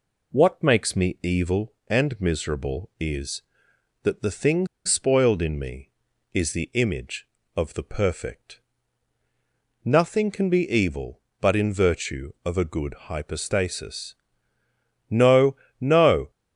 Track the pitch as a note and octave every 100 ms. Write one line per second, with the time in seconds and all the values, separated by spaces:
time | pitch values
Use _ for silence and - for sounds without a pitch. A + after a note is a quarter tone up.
0 | _ _ _ B2+ F3+ - D#3 A#2 - G2
1 | F#2 - F2+ F2+ F2 F#2+ G#2+ _ _ A#2
2 | D3 A#2+ F2 D#2 - C#2+ C2+ C2 - _
3 | D#2+ C#2+ C#2 - _ _ _ _ _ _
4 | G2+ - G#2+ - D3 E3 F#3 _ - -
5 | C3+ C3 B2+ G2 E2 D2+ C2 B1+ - _
6 | _ _ _ G2 E2 E2+ D#2+ A2+ A#2 C#2
7 | B1 - _ _ _ - D#2+ - - -
8 | G2 - B1 - _ - _ _ _ _
9 | _ _ _ _ _ _ _ _ A#2 D3
10 | E3+ G#3+ G#3+ - F#3+ F3+ E3+ A#2 F#2 C#2+
11 | B1 - _ _ G2 G#2 G#2+ G2 F#2 D#2+
12 | - C2+ C#2 - F2 F2+ D#2+ E2 C#2+ -
13 | - D#2+ - D#2+ - G2+ F#2 - - -
14 | - _ _ _ _ _ _ _ _ _
15 | _ A2 B2 C3 C3+ C3 _ _ C3 D#3+
16 | D#3 E2 C2+ _ _